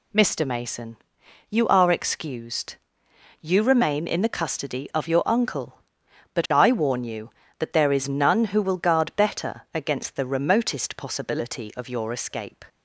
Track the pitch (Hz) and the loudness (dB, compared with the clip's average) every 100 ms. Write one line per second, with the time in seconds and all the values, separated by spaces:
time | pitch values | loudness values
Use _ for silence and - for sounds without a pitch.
0 | _ 208 202 - 143 120 120 - 117 117 | _ 2 2 2 -2 -2 -6 -10 -12 -14
1 | _ _ _ - _ 220 233 190 180 175 | _ _ _ -20 _ 0 4 6 6 2
2 | - - 156 123 117 - - - _ _ | -2 -6 -6 -8 -8 -10 -10 -16 _ _
3 | _ _ - _ 151 190 220 254 165 147 | _ _ -20 _ 0 2 4 4 4 0
4 | 170 175 220 - 151 - 139 131 139 160 | -2 0 0 -2 -4 -4 -6 -6 -4 -4
5 | 160 165 - 240 240 147 127 _ _ _ | 2 2 2 0 0 -4 -8 _ _ _
6 | _ _ _ - - 143 196 233 147 123 | _ _ _ -4 2 4 6 4 2 0
7 | 120 110 110 _ _ _ - 160 147 139 | -4 -8 -10 _ _ _ -2 2 4 2
8 | 135 139 143 202 220 208 190 185 180 160 | 0 0 2 2 2 0 0 0 2 2
9 | 156 - 208 - - - _ 160 143 143 | 0 0 0 0 -8 -10 _ -6 -2 -4
10 | - - 127 135 143 214 226 135 - - | -4 -6 -2 -2 2 2 0 -6 -8 -8
11 | 131 - 123 117 120 - 107 - 120 123 | -8 -6 -4 -4 -4 -8 -10 -10 -6 -6
12 | 110 120 - 127 101 _ - _ | -4 -6 -6 -8 -10 _ -20 _